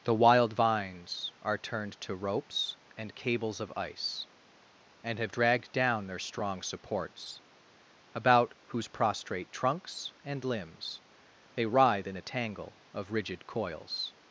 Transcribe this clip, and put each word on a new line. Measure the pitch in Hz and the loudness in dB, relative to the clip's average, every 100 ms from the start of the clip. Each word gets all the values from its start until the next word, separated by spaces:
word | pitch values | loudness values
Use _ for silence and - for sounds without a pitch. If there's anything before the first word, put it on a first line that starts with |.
The | - | 0
wild | 113 117 123 120 | 6 8 8 6
vines | 110 113 110 95 90 90 - - - | 4 2 2 -4 -10 -12 -10 -10 -8
are | - 104 | -4 -4
turned | - 110 104 - | -4 -6 -6 -10
to | - | -8
ropes | 95 101 110 - - - - - | -4 -2 -4 -4 -6 -6 -8 -16
and | - 107 | -12 -12
cables | - 127 120 110 101 | -6 -2 -2 -2 -6
of | 101 | -6
ice, | - 85 - - - - - - - - _ - - | -6 -6 -6 -8 -8 -14 -18 -20 -20 -20 _ -20 -10
and | 113 110 | -6 -4
have | 110 | -4
dragged | - 117 120 - | 2 4 4 0
down | 131 127 110 | 0 2 0
their | 98 90 | -4 -8
strong | - - 101 95 | -8 -4 -4 -4
supports, | - - - 101 80 - - - _ - - - - - - | -8 -10 -6 -4 -4 -10 -16 -16 _ -20 -20 -20 -20 -20 -10
about | 120 120 120 120 - - | 2 8 8 6 -4 -6
whose | 120 113 | -4 -4
prostrate | - 113 101 - 92 92 | 2 2 2 -6 -6 -6
trunks | - 131 165 - - - - | -2 0 0 -8 -12 -12 -12
and | 139 143 | -8 -6
limbs | 127 117 82 85 - - _ - - - - | -4 -4 -6 -12 -14 -14 _ -20 -20 -20 -10
they | - | -2
writhe | 113 123 131 101 | 2 6 6 4
in | 95 | -2
a | 92 | -8
tangle | - 127 117 90 82 - - | -6 -6 -4 -6 -12 -14 -10
of | 101 95 | -8 -2
rigid | 110 95 92 - | -2 -2 -8 -6
coils. | 113 95 78 - - - - - | -4 -4 -6 -10 -8 -8 -12 -20